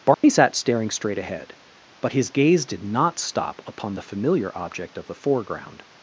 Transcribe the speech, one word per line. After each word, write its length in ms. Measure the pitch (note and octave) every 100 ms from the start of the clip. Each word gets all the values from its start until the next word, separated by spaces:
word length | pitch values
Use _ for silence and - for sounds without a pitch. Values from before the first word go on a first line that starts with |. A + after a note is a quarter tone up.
Barney 260 | - A#3 D4+
sat 280 | - C3
staring 360 | - - A#2+ A2
straight 280 | - G#2+ G2
ahead, 360 | F#2+ E2+ C2 - - - - -
but 120 | A#2+
his 160 | C#3 B2
gaze 360 | C#3 D3 F3
did 180 | C#3 F#2+
not 360 | G2+ A2+ E3+ -
stop 420 | - - - - -
upon 260 | - G#2+
the 80 | F#2
familiar 560 | - G2+ B2 F3 F#2+ -
object 400 | E2+ - E2+ -
of 100 | -
the 80 |
foreground. 680 | F2 C#3+ C3 G2+ D#2 - - - -